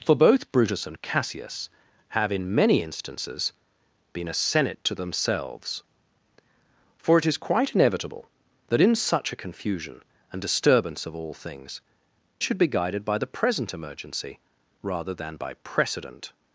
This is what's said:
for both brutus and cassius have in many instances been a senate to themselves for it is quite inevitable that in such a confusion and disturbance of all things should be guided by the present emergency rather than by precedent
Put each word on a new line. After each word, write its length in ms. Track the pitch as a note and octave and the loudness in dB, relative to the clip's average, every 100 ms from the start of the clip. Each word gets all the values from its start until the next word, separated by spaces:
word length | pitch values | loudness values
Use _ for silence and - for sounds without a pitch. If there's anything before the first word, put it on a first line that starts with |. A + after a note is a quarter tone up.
for 100 | - | 4
both 360 | C#3 E3 C4 - | 8 8 6 2
brutus 360 | B2+ G#2 G2 - | 2 2 0 -6
and 140 | D#2+ | -10
cassius 680 | - D3+ B2+ D2+ - - - _ _ _ _ | -2 -2 -2 -8 -10 -12 -14 _ _ _ _
have 220 | A2 G#2 | -2 0
in 240 | G2 F#2 | 0 0
many 260 | A2 A3 C#3+ | 2 4 4
instances 720 | E2 - - C2+ - B1+ - _ _ _ _ _ _ | 2 -10 -10 -10 -10 -6 -6 _ _ _ _ _ _
been 160 | F2 E2+ | -6 -4
a 40 | |
senate 460 | E2 - D#3 B2 - | -2 2 2 2 0
to 100 | - | -4
themselves 920 | F#2 F2+ - - F#2+ C2+ A1+ - - _ _ _ _ _ _ _ _ _ _ _ _ | -4 -4 -2 0 0 -2 -10 -12 -12 _ _ _ _ _ _ _ _ _ _ _ _
for 160 | - E3 | 4 4
it 80 | D#3+ | 4
is 120 | C#3+ | -2
quite 380 | - G3 C4+ G3 | 0 0 2 4
inevitable 540 | B2+ F#2+ D#2+ - - _ _ _ _ | 4 2 -6 -12 -16 _ _ _ _
that 120 | A#2+ | 4
in 140 | G3+ A3+ | 4 4
such 360 | - D3+ - | 0 -2 -2
a 60 | - | -8
confusion 640 | F#2 - G#2+ F#2 D#2 B1 _ _ _ | -10 -6 -4 -4 -6 -14 _ _ _
and 80 | F#2+ | -8
disturbance 680 | F2 - D3 B2+ E2+ D2+ E2 | -4 2 6 6 4 -8 -8
of 100 | D#2+ | -8
all 180 | D#2+ | -8
things 480 | D2 E2+ C#2 C2+ - _ _ _ _ _ _ | -8 -12 -12 -14 -16 _ _ _ _ _ _
should 180 | - F#3+ | -6 0
be 80 | E3 | 2
guided 380 | A#2 F2+ G2+ | 2 0 -2
by 140 | G#2 G#2 | -2 -2
the 80 | - | -2
present 460 | - B3 G3 A2+ | 0 0 0 -4
emergency 680 | E2+ D#2 C#2 D2+ D2 C#2 - _ _ _ _ | -6 -10 -10 -10 -10 -10 -12 _ _ _ _
rather 320 | G2 F2+ E2+ | -4 -2 -4
than 220 | F2+ D#2+ D#2 | -6 -6 -6
by 160 | C2+ - | -8 -8
precedent 720 | - - C3+ - C#2+ B1 - _ _ | -4 -2 -2 -4 -10 -14 -18 _ _